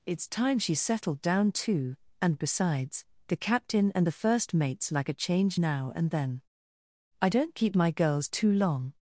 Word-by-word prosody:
It's 175 -2 -5
time 255 +4 +1
she 195 -6 0
settled 165 -2 -1
down 195 +5 +2
too, 145 - -1 0.3
and 170 -5 +2
besides, 155 -3 -1 0.2
the 175 - 0
captain 210 -1 +1
and 180 -2 +3
the 170 - +1
first 220 +4 0
mates 145 -3 0
like 140 -1 -1
a 155 - -2
change 180 +4 0
now 145 -7 -1
and 165 -1 0
then. 135 -5 -3 0.8
I 190 - +5
don't 290 - 0
keep 220 -3 0
my 170 -2 +4
girls 150 -4 +1
too 215 -2 +2
long. 155 -10 0
175 Hz, 180 wpm, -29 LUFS, 145-205 Hz, 0.8 s, I